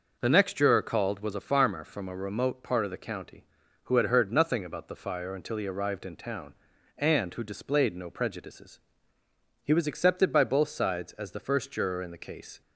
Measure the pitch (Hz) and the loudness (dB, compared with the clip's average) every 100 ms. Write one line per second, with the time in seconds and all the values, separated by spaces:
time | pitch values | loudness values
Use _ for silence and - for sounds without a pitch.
0 | _ _ 123 160 196 - 143 117 - 113 | _ _ 4 4 4 4 6 6 4 0
1 | 98 101 104 98 - 139 127 85 78 101 | 2 0 -4 -6 0 2 2 0 -8 -8
2 | 95 92 98 107 131 123 - 123 101 90 | -8 -6 -4 -2 -2 -4 -2 0 0 -6
3 | - 101 90 - _ _ _ _ - 127 | -8 -8 -8 -18 _ _ _ _ 0 2
4 | 101 123 101 123 165 117 90 85 - - | 4 2 4 0 2 -2 -4 -10 -10 -10
5 | 101 90 90 95 - 110 98 92 101 98 | -6 -4 -4 -8 -6 -4 -4 -2 -2 -4
6 | 92 85 - 107 71 - _ _ _ - | -8 -10 -8 -8 -10 -18 _ _ _ -4
7 | 147 147 90 - 107 101 - 147 123 90 | 0 0 0 -6 -8 -10 0 2 2 0
8 | 90 - 120 90 80 - 98 - _ _ | -10 -4 -4 -4 -14 -16 -20 -20 _ _
9 | _ _ _ _ _ _ - 160 147 - | _ _ _ _ _ _ 2 2 2 2
10 | 185 180 180 147 120 139 151 - 101 90 | 2 4 2 4 4 2 0 0 0 0
11 | 90 - 101 101 - 139 - - 95 90 | -6 -8 -8 -6 -2 -2 -2 -2 0 0
12 | 90 85 - 80 - - _ | -6 -8 -10 -12 -12 -20 _